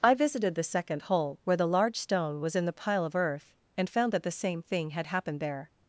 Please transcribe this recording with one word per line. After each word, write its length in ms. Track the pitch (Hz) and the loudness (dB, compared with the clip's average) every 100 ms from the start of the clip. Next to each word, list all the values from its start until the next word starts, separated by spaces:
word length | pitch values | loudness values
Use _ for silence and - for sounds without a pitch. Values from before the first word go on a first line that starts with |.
I 120 | 233 | 6
visited 400 | 262 294 247 202 | 6 2 2 0
the 80 | 165 | 0
second 400 | 165 180 - 156 | -2 -4 -2 -6
hole 380 | - 185 147 147 | 0 0 0 -4
where 140 | - 180 | 0 2
the 100 | 170 | 4
large 280 | 180 226 | 4 2
stone 460 | 226 - 190 156 147 | 0 -2 0 0 -2
was 140 | 160 | -2
in 100 | 180 | 0
the 80 | 170 | -2
pile 320 | - - 202 | -2 -2 0
of 100 | 165 | 0
earth, 400 | 180 170 147 - _ _ - | 0 0 -2 -10 _ _ -4
and 100 | 185 | -2
found 240 | 233 240 | 0 0
that 100 | 196 | 0
the 80 | 175 | -2
same 320 | - 190 165 | -4 -4 -4
thing 280 | - 180 156 | -4 -4 -2
had 160 | 156 156 | -6 -4
happened 340 | 185 175 147 | -4 -4 -4
there. 320 | 147 139 151 _ | -4 -6 -12 _